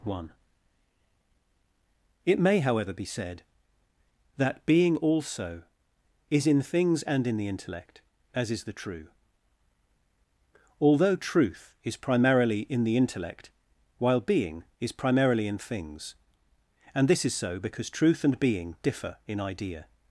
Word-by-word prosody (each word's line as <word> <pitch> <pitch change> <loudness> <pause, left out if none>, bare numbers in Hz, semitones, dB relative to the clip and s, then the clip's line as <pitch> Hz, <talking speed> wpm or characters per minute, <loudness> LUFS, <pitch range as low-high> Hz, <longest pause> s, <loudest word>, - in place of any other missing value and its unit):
One). 90 -7 -7 1.9
It 185 +3 +4
may, 190 +3 +5
however, 110 - 0
be - - -10
said 90 -1 -8 0.9
that 135 -1 -1
being 165 +1 +5
also 150 - -2 0.7
is 145 0 +2
in 145 -2 +5
things 165 +2 +1
and 135 -4 -1
in 115 -3 -1
the 105 -1 -4
intellect, 95 -1 -10 0.3
as 125 -3 -2
is 115 -2 -4
the 110 - -10
true; 85 -6 -11 1.7
although 150 +7 +5
truth - - -1
is 115 -2 -6
primarily 125 -3 +3
in 120 0 -2
the 115 +1 +1
intellect, 95 -10 -2 0.5
while 125 0 +3
being 85 - -1 0.2
is 120 -1 -4
primarily 130 -4 +2
in 105 -1 -5
things; 80 -9 -10 0.8
and 135 0 +4
this 175 -2 +4
is 130 -5 0
so 90 +1 -4
because - - -7
truth 160 +1 +3
and 140 -4 +2
being 90 -11 -1
differ - - -4
in 105 -1 -5
idea. 95 -4 -8
120 Hz, 130 wpm, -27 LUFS, 100-145 Hz, 1.9 s, may